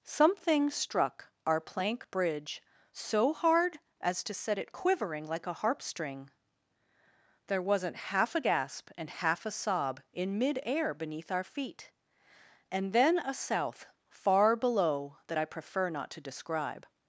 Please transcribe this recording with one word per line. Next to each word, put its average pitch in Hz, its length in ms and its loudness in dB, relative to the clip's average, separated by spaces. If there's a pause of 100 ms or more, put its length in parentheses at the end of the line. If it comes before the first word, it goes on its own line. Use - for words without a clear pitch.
Something 302 640 2
struck - 580 -2 (180)
our 160 140 2
plank 202 520 -6
bridge 156 500 -2 (300)
so 226 420 0
hard 339 460 2 (220)
as - 220 -2
to 208 100 -6
set 208 240 -2
it - 140 -8
quivering 170 560 0
like 160 180 -4
a 180 80 -2
harp 240 280 0
string; 139 500 -8 (1160)
there 190 140 0
wasn't 180 340 2
half 202 400 0
a 320 60 4
gasp 170 580 0
and 156 120 -8
half 170 360 -2
a 214 60 -4
sob 147 500 -2 (120)
in 196 260 -4
mid 254 240 0
air 269 300 -2
beneath 156 380 -8
our 185 120 0
feet; - 480 -10 (800)
and 190 220 -2
then 294 260 4
a 269 140 -4
south 160 540 -4 (220)
far 202 460 4
below 170 720 0
that 160 120 0
I 156 80 2
prefer 180 440 -4
not 156 220 -6
to 160 100 -12
describe. 151 680 -6 (220)